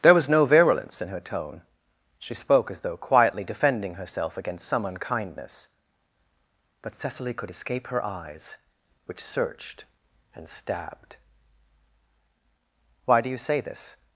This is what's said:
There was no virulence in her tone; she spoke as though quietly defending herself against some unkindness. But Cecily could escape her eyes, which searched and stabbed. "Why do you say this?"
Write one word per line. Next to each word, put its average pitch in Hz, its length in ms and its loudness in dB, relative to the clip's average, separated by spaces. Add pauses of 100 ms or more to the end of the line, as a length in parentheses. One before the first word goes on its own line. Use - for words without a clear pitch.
There 165 120 10
was 165 140 4
no 151 180 6
virulence 143 560 4
in 90 80 -6
her 95 100 -6
tone; 82 420 -8 (580)
she - 140 -10
spoke 123 380 4
as 90 100 -10
though 87 160 -4
quietly 113 460 4
defending 107 520 0
herself 87 420 -6
against 90 300 -8
some 117 180 -2
unkindness. 92 840 -8 (1120)
But 107 140 -12
Cecily 127 380 -6
could 98 180 -8
escape 123 360 -6
her 127 160 -2
eyes, 85 540 -10 (480)
which - 180 -10
searched - 600 -6 (500)
and 80 140 -16
stabbed. - 680 -10 (1900)
"Why 117 160 6
do 120 80 -6
you 131 80 -4
say 147 240 -2
this?" - 340 -12 (200)